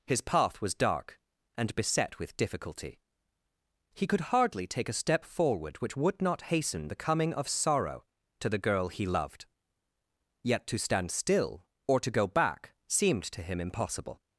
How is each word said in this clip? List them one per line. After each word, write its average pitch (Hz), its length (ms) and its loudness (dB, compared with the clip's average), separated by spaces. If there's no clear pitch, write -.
His 127 160 0
path 139 400 2
was 98 120 -2
dark, - 460 0
and 117 180 -2
beset - 440 0
with - 180 -8
difficulty. - 640 -4
He - 140 -2
could 202 140 2
hardly 202 460 2
take - 220 -4
a 120 40 -4
step - 320 0
forward 90 540 0
which 123 200 -4
would 175 240 0
not 180 220 0
hasten 104 440 -2
the - 80 -6
coming 160 380 0
of 139 140 -4
sorrow 98 580 0
to 113 100 -2
the 104 80 0
girl 95 300 2
he 98 180 -4
loved. 85 400 -2
Yet 120 240 0
to 113 100 -4
stand 95 340 0
still, 147 540 0
or 131 120 4
to 123 120 -2
go 107 160 2
back, 127 460 0
seemed 147 360 2
to - 180 -10
him 87 180 -4
impossible. 98 640 -6